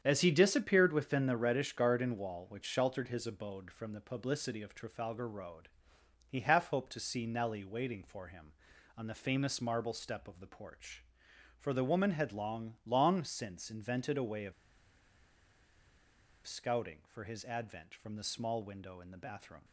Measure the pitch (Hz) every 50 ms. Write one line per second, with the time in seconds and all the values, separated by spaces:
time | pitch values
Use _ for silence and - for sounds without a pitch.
0 | _ 135 143 - 175 180 151 156 190 196 - 285 202 - 202 190 185 175 151 151
1 | 135 - 147 139 135 131 123 113 117 120 120 135 135 - - - 123 120 123 120
2 | 127 123 120 98 101 95 87 87 90 92 104 98 - - - 139 127 131 - 139
3 | 123 120 123 117 - 117 107 - 107 101 98 98 95 92 - - 113 110 107 104
4 | - - 127 113 95 127 147 143 - 131 110 110 104 98 - - - 110 - -
5 | 113 113 113 110 123 117 104 101 92 87 82 82 85 - _ - _ - - -
6 | - _ _ _ _ _ - 127 98 113 156 175 170 - - 135 - - - 117
7 | - - - 127 113 113 117 117 120 113 110 104 98 95 107 117 131 127 117 98
8 | 85 - - 101 90 85 85 87 78 76 73 _ - - - - - - - -
9 | 113 110 107 - - 135 131 135 139 135 - - 123 120 117 117 110 117 110 -
10 | - - 113 104 - - 95 90 95 - - - 107 85 - - - - - -
11 | - - _ _ - - - - - - - _ - 143 131 127 131 127 170 185
12 | 196 208 170 147 151 - 104 104 104 107 110 113 113 113 113 _ _ 110 120 131
13 | 143 165 190 185 156 - - - 123 101 90 82 - - 110 110 101 120 123 127
14 | 123 - 147 139 127 107 107 107 101 98 95 _ _ - _ _ - - _ _
15 | _ _ _ - - _ _ _ _ _ _ _ - _ _ - - - _ -
16 | _ _ _ - - _ - _ - - - - - 127 120 120 107 90 78 76
17 | - _ - 117 104 101 113 104 - 127 117 120 117 101 95 87 80 85 - -
18 | - 107 107 104 101 - - - 117 113 117 117 104 101 98 98 95 95 92 90
19 | 90 90 95 90 - - 104 101 - - 85 76 - -